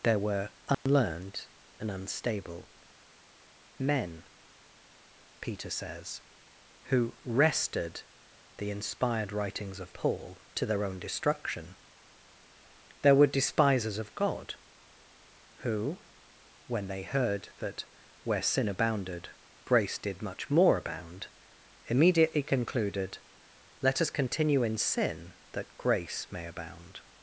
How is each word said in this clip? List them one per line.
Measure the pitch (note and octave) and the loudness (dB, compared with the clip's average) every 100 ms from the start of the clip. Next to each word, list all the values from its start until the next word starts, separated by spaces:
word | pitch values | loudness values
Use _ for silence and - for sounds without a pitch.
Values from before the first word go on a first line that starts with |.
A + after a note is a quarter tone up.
There | A#2 G#2+ | 2 2
were | G#2 G2+ G2+ - - | 2 0 -4 -10 -2
"unlearned | C#3 C3+ C#3+ G#2 E2 F#2+ - - - - - | 0 4 4 4 -2 -8 -12 -14 -20 -20 -8
and | A2 | -6
unstable" | F#2+ F#2+ - B2 G#2+ F2 E2+ - - - - - - - - - - - - | -4 -6 -4 -2 -4 -6 -12 -14 -20 -20 -20 -20 -20 -20 -20 -20 -20 -20 -4
men, | C3+ C#3+ F2+ E2 - - - - - - - - - - - - | 0 0 -2 -8 -16 -20 -20 -20 -20 -20 -20 -20 -20 -20 -20 -10
Peter | - G2+ F#2+ | -8 -8 -8
says, | - F2+ E2 F2 - - - - - - - | -8 -8 -10 -10 -14 -16 -20 -20 -20 -20 -20
who | - B2+ A#2 - | 0 2 0 -4
"wrested" | C3 A#2 D#3 - - G2 E2+ - - - - - - - | -2 4 4 2 -4 -4 -6 -8 -16 -20 -20 -20 -20 -8
the | G#2 | -6
inspired | G2+ G#2 - B2 A2+ G2+ | -4 -6 -2 0 0 -2
writings | G#2 G2+ - G2 F#2+ | -2 -2 -4 -8 -8
of | F#2 | -12
Paul | - C#3+ F#2+ - F2+ - | -2 -2 -2 -6 -16 -12
"to | - | -4
their | A2+ G#2 | 0 0
own | G2+ F#2 | 0 -4
destruction." | F#2 - D3 D3+ - - E2 F#2+ - - - - - - - - - - - - | -8 -2 -2 -2 -4 -8 -10 -16 -20 -20 -20 -20 -20 -20 -20 -20 -20 -20 -20 2
There | D3 | 6
were | C#3 C#3+ | 8 6
despisers | C#3 - - C#3+ C3 A2 G2+ | 4 0 4 4 4 0 -4
of | A2 | -6
God, | - G3 F#2+ - - - - - - - - - - - - B2 | -2 -2 -2 -8 -16 -20 -20 -20 -20 -20 -20 -20 -20 -20 -8 -4
who, | G#2+ A#2 F3+ - - - - - - - | -2 -2 -6 -14 -20 -20 -20 -20 -20 -4
when | A#2 G2 | -4 -2
they | G2 | -6
heard | F#2+ C#3 A#2+ G2+ - - | -2 0 2 0 -4 -8
that | G#2 - - - - - | -6 -6 -14 -18 -20 -8
"where | A#2 G2+ | -2 0
sin | - - A2 | 2 0 0
abounded | F#2+ A2+ G#2+ F#2 F2 - - - - | 2 0 0 -4 -8 -10 -18 -20 -20
grace | - A#2+ G2+ - | 2 4 4 -4
did | G2+ F#2 | -6 -4
much | G#2 - - | -6 -8 2
more | D3 F#3 F#2+ | 6 6 4
abound," | F2 D#2+ E2 F2+ - - - - - - - | 0 -8 -10 -12 -14 -16 -20 -20 -20 -20 -2
immediately | B2 F3 E3 D#3+ D3+ | 4 6 6 4 2
concluded, | C3+ C3 A#2+ B2 G2+ G2 F#2+ - - - - - - - | 0 0 0 0 0 -2 -6 -8 -20 -20 -20 -20 -20 0
Let | C3 - | 0 2
us | E3 | 0
"continue | - C3 - D3+ C#3 | 0 -2 2 4 4
in | A#2 A2 | 2 0
sin, | - - E3 E2 E2+ - - | -2 0 -2 -4 -12 -16 -10
that | - - - | -8 -8 -4
grace | B2+ G#2+ E2+ - - | 2 2 0 -8 -8
may | F2+ E2+ | -8 -8
abound." | F2 E2 E2 E2+ F2+ - - | -8 -10 -12 -16 -18 -20 -20